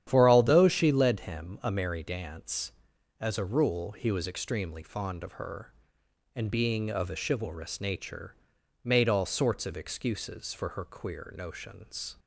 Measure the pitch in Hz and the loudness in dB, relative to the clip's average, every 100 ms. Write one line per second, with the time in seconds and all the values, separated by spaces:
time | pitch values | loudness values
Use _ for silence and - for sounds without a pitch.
0 | - 135 123 123 120 156 185 - 160 135 | 4 6 10 8 8 8 8 6 4 6
1 | 127 110 - 80 82 101 120 98 90 85 | 4 2 -4 -8 -10 -6 -2 0 0 -4
2 | 78 90 82 76 - - - - _ _ | -6 -8 -8 -12 -8 -8 -8 -12 _ _
3 | _ _ 110 107 95 127 135 85 90 - | _ _ -4 -2 0 2 2 0 -6 -2
4 | 117 95 87 - - 117 87 80 - 107 | 0 0 -2 -8 -4 -4 -4 -8 -8 -6
5 | 98 87 87 - - 92 - _ _ _ | -4 -6 -10 -10 -10 -10 -14 _ _ _
6 | _ _ _ 127 110 117 117 110 107 98 | _ _ _ -6 -2 2 2 0 -2 -2
7 | 92 90 - 127 90 80 80 - 101 95 | -4 -4 -4 -2 -4 -8 -10 -6 -4 -4
8 | - 82 90 - _ _ _ _ 120 123 | -8 -12 -14 -18 _ _ _ _ 2 4
9 | 113 101 92 - 131 107 117 85 - - | 4 2 0 0 0 0 -6 -8 -10 -4
10 | 120 104 - 92 - - 87 - 87 - | -4 -4 -6 -10 -12 -8 -6 -6 -10 -10
11 | 101 78 - - 90 - - 95 95 - | -8 -8 -12 -10 -10 -10 -14 -16 -14 -12
12 | - - | -12 -14